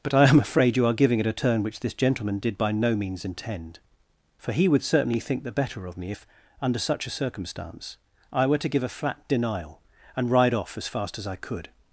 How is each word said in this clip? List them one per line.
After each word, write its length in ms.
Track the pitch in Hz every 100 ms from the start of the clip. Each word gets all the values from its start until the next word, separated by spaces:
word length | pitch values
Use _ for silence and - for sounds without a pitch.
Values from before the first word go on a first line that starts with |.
But 100 | -
I 140 | 135 139
am 120 | 139
afraid 380 | 110 - 127 120
you 80 |
are 80 | 117
giving 260 | 113 135 117
it 80 | 110
a 60 |
turn 280 | - 131 113
which 200 | 107 -
this 120 | 117
gentleman 460 | - 131 131 104 101
did 180 | 117 101
by 140 | 107
no 240 | 107 117
means 300 | 110 98 92
intend; 520 | 95 87 - 95 82 - _ _ _ _ _
for 160 | _ -
he 160 | 113 190
would 160 | 143
certainly 360 | - 156 120 117
think 240 | - 127
the 80 | 123
better 340 | 113 131 110
of 100 | 92
me 160 | 87 90
if, 160 | 104 - _ _ _
under 180 | 131 117
such 260 | - 151
a 80 | -
circumstance, 840 | - 135 - 87 - 85 - - - _ _ _
I 160 | 131 135
were 120 | 147
to 100 | 147
give 140 | 139
a 60 | 123
flat 380 | - 143 - -
denial, 540 | 127 117 98 78 - _ _ -
and 160 | - 123
ride 220 | 127 123
off 240 | 113 - -
as 100 | -
fast 320 | 117 101 -
as 80 | 101
I 80 |
could." 320 | 95 - 92 - _ _